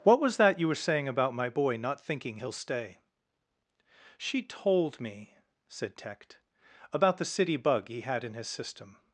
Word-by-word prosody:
What 230 +5 +9
was 270 -6 +2
that 200 -5 +7
you 165 - +2
were 155 - +1
saying 150 -4 0
about 130 -1 +1
my 125 0 -1
boy 130 -1 0
not 130 +5 -4
thinking 135 -6 -6
he'll 125 - -7
stay?" 115 -7 -6 1.2
"She 270 -2 -2
told 185 - 0
me," 105 -2 -11 0.3
said - - -8
Techt, - - -14 0.6
"about 185 -1 +5
the - - -3
city 170 -6 +1
bug - - +1
he 120 +1 -8
had 125 -1 -3
in 115 -2 -8
his 115 -1 -9
system. - - -9
140 Hz, 175 wpm, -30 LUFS, 120-180 Hz, 1.2 s, What